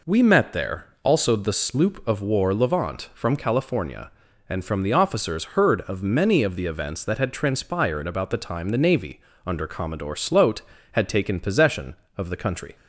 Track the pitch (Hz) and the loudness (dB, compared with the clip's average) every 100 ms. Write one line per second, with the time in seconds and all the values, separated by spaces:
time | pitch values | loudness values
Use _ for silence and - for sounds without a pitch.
0 | - 220 233 175 - 87 58 - - _ | 2 4 8 6 4 -2 -4 -6 -10 _
1 | - 156 - 110 101 - - 127 190 - | 2 2 4 2 0 -2 -2 2 0 0
2 | - 101 101 107 95 101 123 180 90 62 | -4 -2 0 2 2 2 2 0 -2 -6
3 | - - 120 143 123 120 - 120 78 53 | -14 -4 -2 0 0 0 0 -4 -4 -8
4 | - - _ _ _ 95 - 98 95 139 | -14 -20 _ _ _ -6 -2 -2 0 2
5 | 190 110 - 80 - - 202 107 - 92 | 0 -2 -4 -6 -4 2 2 2 -2 -4
6 | 98 127 208 185 101 90 90 78 73 78 | 0 2 4 2 2 -2 -4 -4 -6 -6
7 | - 107 131 - 147 127 - 175 120 76 | -4 -2 -2 -2 -2 -2 -4 -2 -2 -2
8 | 78 90 95 117 - 85 87 120 165 175 | -4 -4 -4 -4 -4 -6 -2 0 2 2
9 | 71 - _ _ - 85 78 - 82 80 | -2 -16 _ _ -6 -4 -6 -6 -6 -6
10 | 73 78 - 180 147 - - - _ - | -6 -6 0 4 4 2 -12 -20 _ -2
11 | 101 107 98 92 - 104 156 - 65 - | 0 0 0 -2 0 4 2 2 -10 -16
12 | _ - 87 90 110 85 80 - | _ -8 -8 -4 -4 -4 -10 -18